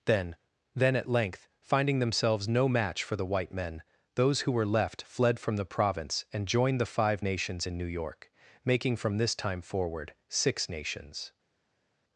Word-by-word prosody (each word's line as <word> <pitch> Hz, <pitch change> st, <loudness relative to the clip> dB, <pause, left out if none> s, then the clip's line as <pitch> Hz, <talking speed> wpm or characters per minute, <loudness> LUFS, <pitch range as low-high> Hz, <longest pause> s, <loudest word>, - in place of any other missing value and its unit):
Then 95 Hz, -7 st, +2 dB, 0.4 s
then 130 Hz, +1 st, +4 dB
at 125 Hz, -, -1 dB
length, 120 Hz, -6 st, 0 dB
finding 140 Hz, 0 st, +2 dB
themselves 110 Hz, -3 st, +2 dB
no 125 Hz, +4 st, +4 dB
match 115 Hz, -8 st, +1 dB
for 110 Hz, -, -4 dB
the 95 Hz, -, -2 dB
white 95 Hz, -3 st, -2 dB
men, 85 Hz, -4 st, -6 dB, 0.3 s
those 135 Hz, +2 st, +4 dB
who 135 Hz, -, 0 dB
were 115 Hz, -2 st, +2 dB
left 105 Hz, +1 st, 0 dB
fled 120 Hz, -2 st, +2 dB
from 115 Hz, -2 st, -2 dB
the 100 Hz, -, -2 dB
province 90 Hz, -, 0 dB
and 100 Hz, -2 st, -4 dB
joined 125 Hz, +5 st, +3 dB
the 120 Hz, -, +2 dB
Five 105 Hz, -2 st, 0 dB
Nations 95 Hz, -2 st, -2 dB
in 90 Hz, -1 st, -6 dB
New 90 Hz, -, -4 dB
York, 85 Hz, -1 st, -7 dB, 0.3 s
making 125 Hz, -1 st, +2 dB
from 110 Hz, -2 st, -1 dB
this 115 Hz, 0 st, +2 dB
time 95 Hz, -3 st, -4 dB
forward 85 Hz, -3 st, -4 dB
Six -, -, +1 dB
Nations. 70 Hz, 0 st, -7 dB
105 Hz, 175 wpm, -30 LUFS, 90-120 Hz, 0.4 s, then